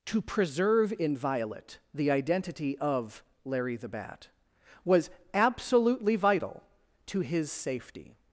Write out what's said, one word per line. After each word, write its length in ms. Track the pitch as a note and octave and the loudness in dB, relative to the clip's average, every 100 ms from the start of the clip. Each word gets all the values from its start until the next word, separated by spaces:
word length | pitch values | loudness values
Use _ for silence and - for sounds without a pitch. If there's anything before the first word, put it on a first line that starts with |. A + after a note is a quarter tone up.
To 160 | - A3 | -2 -2
preserve 720 | - - F3 C3+ G3 A3+ G#3+ G#3+ | 0 0 0 2 2 4 2 0
inviolate 800 | D#3 C3+ C#3 C3 A2 G2 - - _ | 0 0 0 0 -2 -6 -14 -20 _
the 180 | C#3+ C#3+ | -2 2
identity 680 | C#3 C3+ F3+ F3+ D#3 D3 C#3 | 2 2 -2 -2 -4 -4 -2
of 440 | D3 C3 A2+ - _ _ | -2 -2 -4 -14 _ _
Larry 320 | C3 C3 B2 A#2 | -6 -4 -2 -6
the 120 | A#2 | -8
Bat 400 | G#2+ G2+ - - _ _ _ _ - | -10 -10 -14 -20 _ _ _ _ -8
was 260 | F3 F3+ D#3 - _ | 4 4 4 -12 _
absolutely 840 | G3 A#3 A#3+ - A#3+ A#3 B3 G#3 | 2 2 0 2 4 4 2 0
vital 480 | A3 G3+ G3 F#2+ - _ _ _ _ - | 2 4 2 -2 -10 _ _ _ _ -6
to 140 | G3 | -4
his 300 | C3 E3+ D3 | 0 -2 -2
safety. 640 | - D3 B2+ - - B1 A2 _ | -6 -6 -6 -8 -18 -18 -20 _